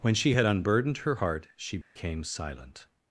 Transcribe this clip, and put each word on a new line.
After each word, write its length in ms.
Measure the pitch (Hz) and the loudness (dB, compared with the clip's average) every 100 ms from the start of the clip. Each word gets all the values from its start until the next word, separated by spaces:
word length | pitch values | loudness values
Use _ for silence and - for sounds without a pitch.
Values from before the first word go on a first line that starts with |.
When 140 | 117 | 4
she 180 | 110 151 | 4 4
had 140 | 127 | 4
unburdened 540 | 110 98 87 110 135 135 | 4 4 4 2 2 -4
her 180 | 156 | -4
heart 320 | 131 90 80 - _ | -2 -2 -2 -8 _
she 220 | - 82 | -10 -10
became 440 | - - 87 80 | -10 -10 -6 -6
silent. 640 | 80 - 76 65 64 - - _ _ | -8 -8 -8 -10 -16 -20 -20 _ _